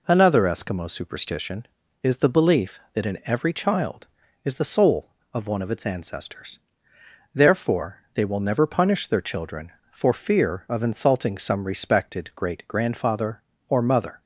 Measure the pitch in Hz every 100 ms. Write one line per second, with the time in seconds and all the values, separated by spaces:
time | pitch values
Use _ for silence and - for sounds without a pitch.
0 | - 180 190 143 92 85 - 92 85 -
1 | 87 - - 78 - 95 - _ _ _
2 | 131 127 135 160 165 156 90 - _ 110
3 | 104 95 - 120 165 165 - 202 110 -
4 | - _ _ _ 143 131 156 - 190 82
5 | _ _ _ 123 104 104 95 113 107 90
6 | 82 71 - - - - _ _ _ _
7 | - - _ 135 151 185 - 92 82 -
8 | _ - 101 101 101 104 120 - 185 202
9 | - 104 - 92 82 78 82 _ _ -
10 | 127 - - 208 101 92 - 117 117 107
11 | 139 131 120 98 - 101 95 95 - 107
12 | - 95 82 - 90 85 - 104 117 113
13 | 120 110 110 110 _ _ _ 127 120 127
14 | 85 -